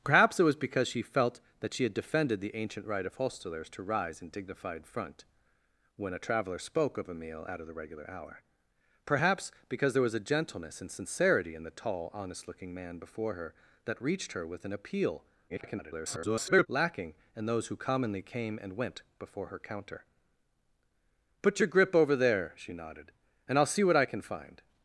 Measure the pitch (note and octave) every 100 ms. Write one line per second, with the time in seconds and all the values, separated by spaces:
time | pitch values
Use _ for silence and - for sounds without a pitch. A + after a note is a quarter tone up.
0 | - D#3+ A3+ - E3 C#3 B2+ C3+ B2 B2
1 | - C#3 B2 - _ _ A2 - B2 -
2 | - D#3 D3 G#2 G2+ A2 A2 - G2 G2+
3 | F#2 - C3+ - F#2 D#2+ D#2 - F#2+ G#2+
4 | E2+ D#2 E2+ G2+ F#2+ F#2 F#2+ E2 - A#2+
5 | E2 - - _ _ _ _ _ _ -
6 | G2 F2+ - A2+ F#2 F2 - D#3+ C#3 -
7 | F#2 E2 D#2+ D#2+ - F2 D#2+ D#2+ D2+ D2+
8 | D2+ F#2 D2+ - _ _ _ _ _ _
9 | - C#3 E3+ G3 - - _ B2 C#3 C3
10 | A#2+ A2 G2 D3 D#3+ F#2+ D#2+ - F2 -
11 | G2 - F#3 C3 E2+ D#2+ D#2+ - A#2 F#2
12 | E2+ G#2 F#2 F2 - - F#2 F2+ F2+ F2
13 | - - A2 F2+ E2 _ _ _ - A#2
14 | C3 F#3+ - F#2+ E2 E2+ G2 G2+ - G3
15 | D#3 D2+ _ _ _ F2+ - G#2 D2+ E2
16 | D#2+ - G2+ A2 - F#3+ - B2+ E3+ -
17 | E2 - _ - A2 A#2 - G2+ - C3
18 | A#2+ G2 - B2 A2+ G#2+ G2 F#2+ A#2+ -
19 | _ _ - - F2+ F#2+ - G#2 F#2+ -
20 | _ _ _ _ _ _ _ _ _ _
21 | _ _ _ _ G3+ G3+ G3+ E3 F#3+ E3+
22 | C#3+ C#3 B2+ G2+ E2 - - E2+ D#2+ D2+
23 | D2+ _ _ _ - C3+ C#3+ - F#3+ D#3+
24 | C3 G#2+ - F2 C#2 - _ _